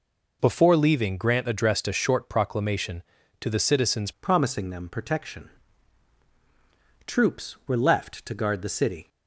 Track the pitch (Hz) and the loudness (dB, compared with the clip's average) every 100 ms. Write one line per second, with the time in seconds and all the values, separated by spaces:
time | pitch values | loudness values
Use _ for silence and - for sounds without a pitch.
0 | _ _ _ _ 127 - 170 165 151 147 | _ _ _ _ 0 6 6 6 4 2
1 | 104 92 113 120 120 107 113 104 - - | 0 0 0 0 -2 0 0 2 -2 -2
2 | - 127 - 113 101 107 104 104 - 87 | 0 -2 0 -2 0 -2 -2 -4 -6 -10
3 | - _ _ _ - 107 - 139 120 113 | -14 _ _ _ -2 -2 2 2 2 -2
4 | 104 - - 185 131 - 92 90 87 - | -6 -8 0 2 2 -2 -6 -8 -8 -10
5 | - 156 - - - _ _ _ _ _ | -4 -6 -6 -16 -18 _ _ _ _ _
6 | _ _ _ _ _ _ _ _ _ _ | _ _ _ _ _ _ _ _ _ _
7 | - - 220 - - - - 123 139 156 | -6 0 0 0 -16 -14 -4 0 2 2
8 | - - - 107 107 101 101 - 123 87 | 0 -18 -12 -4 -2 -2 -4 -2 -2 -4
9 | - _ | -16 _